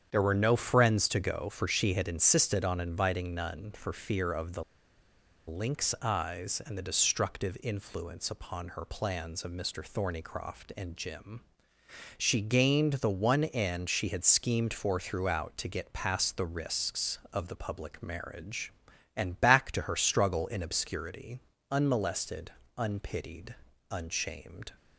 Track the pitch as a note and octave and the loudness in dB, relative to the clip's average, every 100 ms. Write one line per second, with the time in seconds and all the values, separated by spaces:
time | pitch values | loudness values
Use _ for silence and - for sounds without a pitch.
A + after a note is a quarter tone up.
0 | _ G#2+ G2 G2+ G#2+ A#2+ - B2+ A#2+ G#2+ | _ 4 4 6 6 4 6 6 8 6
1 | - G#2 F2+ D#2+ F2+ - F#2 - G#2+ F#2 | 2 0 0 -2 -6 -4 -2 2 2 2
2 | F2+ E2+ - - - G2+ F#2 F2+ F2 E2+ | 0 2 4 6 4 2 2 0 -2 0
3 | F#2+ F#2 F2+ E2+ E2+ E2 G#2 - - - | 2 0 -2 -4 -4 -6 -10 -8 -8 -6
4 | - G2 F2 D#2+ E2 F2 D#2+ _ _ _ | -2 0 0 -2 -4 -6 -10 _ _ _
5 | _ _ _ _ - E2+ A2+ D3 - - | _ _ _ _ -10 -4 -4 -2 -2 -2
6 | A#2 F#2+ E2 F2 G2+ - - G2 F#2 - | 0 0 0 -6 -6 -6 -4 -6 -2 2
7 | - - G2+ - G2 G#2 B2 G2+ - E2+ | 2 4 0 0 -4 -2 -4 -4 -4 -8
8 | E2+ E2+ - G#2+ - F2 F2 - E2+ - | -6 -8 -8 -8 -6 -6 -6 -8 -8 -4
9 | G#2 F2+ E2 E2+ F2 F2+ F2+ - - - | -2 -2 -4 -6 -6 -4 -4 -6 -6 -2
10 | F#2+ E2 - - E2 - - - F2+ E2+ | -2 -4 -6 -8 -8 -12 -14 -8 -8 -6
11 | F2 D#2+ G2 A#2 - _ _ _ - - | -8 -10 -12 -14 -16 _ _ _ -20 -18
12 | - - - A#2+ G#2+ B2+ C3+ C#3+ D3+ C3+ | -16 -2 2 2 4 4 6 6 4 2
13 | A2+ F#2+ G#2+ C#3+ D#3 B2+ F#2+ F2 F2+ - | 2 4 4 4 2 0 0 0 -2 -2
14 | G2+ F#2 - - B2+ A#2 A2+ - G2+ F2+ | 0 2 4 4 4 2 0 0 0 0
15 | - F#2+ F#2 E2 D#2+ - G2 F#2 - - | -2 -2 0 0 -4 -8 -6 -6 -6 -4
16 | G2 F#2 - - F2 E2 D#2+ - - - | -2 0 0 -2 -4 -4 -4 -4 -4 -4
17 | - - - G2+ F2+ G2+ - E2 D2+ - | -4 -6 -6 -6 -4 -6 -6 -6 -10 -10
18 | - F2 - - E2 A2+ - - - - | -8 -8 -8 -10 -8 -8 -8 -14 -20 -20
19 | _ - F#2+ F2 A#2+ C3 - - - F2 | _ -4 -4 4 8 8 6 -4 -2 0
20 | - - G2 F2 E2+ G#2 E2 - - D#2+ | 2 4 4 2 -2 -4 -2 -4 -2 -6
21 | E2 - - B2 _ _ _ C#3 C#3+ A#2+ | -6 -10 -12 -14 _ _ _ 2 4 4
22 | F#2 - - E2+ E2 - - - A2 G2+ | 2 -2 -4 -6 -8 -16 -16 -4 -2 -2
23 | - E2 D#2+ E2 F2+ - - _ _ F#2+ | -4 -6 -6 -10 -12 -14 -18 _ _ -6
24 | E2 - - D#2+ - F2+ G#2+ - _ | -4 -4 -4 -8 -14 -12 -14 -14 _